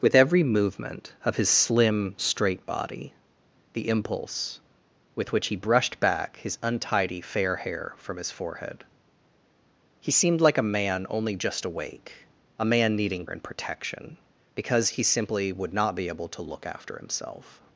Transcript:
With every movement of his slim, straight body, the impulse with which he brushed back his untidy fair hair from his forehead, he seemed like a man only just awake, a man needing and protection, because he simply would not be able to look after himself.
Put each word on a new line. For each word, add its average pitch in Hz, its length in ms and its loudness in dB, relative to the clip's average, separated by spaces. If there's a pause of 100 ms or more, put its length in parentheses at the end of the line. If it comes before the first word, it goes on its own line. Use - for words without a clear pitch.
With - 140 6
every 156 260 8
movement 104 720 0 (100)
of 113 120 2
his 104 120 2
slim, 107 680 4
straight - 480 0
body, - 480 -6 (600)
the 117 160 -2
impulse - 720 -2 (560)
with 101 160 -2
which 110 140 0
he 104 100 -2
brushed 113 420 2
back 87 380 0
his - 260 -6
untidy 101 560 0
fair 92 380 -2
hair 82 400 -8
from - 180 -10
his 87 160 -8
forehead, - 540 -10 (1120)
he - 140 -2
seemed 170 260 4
like 156 180 6
a 110 160 2
man 98 360 0
only 110 260 -2
just 95 300 -4
awake, - 640 -8 (280)
a 110 80 0
man 113 300 4
needing 95 320 -2
and 85 160 -10
protection, - 720 -10 (400)
because 113 360 2
he 113 120 -2
simply 101 480 0
would 90 220 -4
not 104 220 2
be 92 120 -2
able 85 220 -6
to - 120 -12
look 78 240 -10
after - 320 -10
himself. - 640 -10 (140)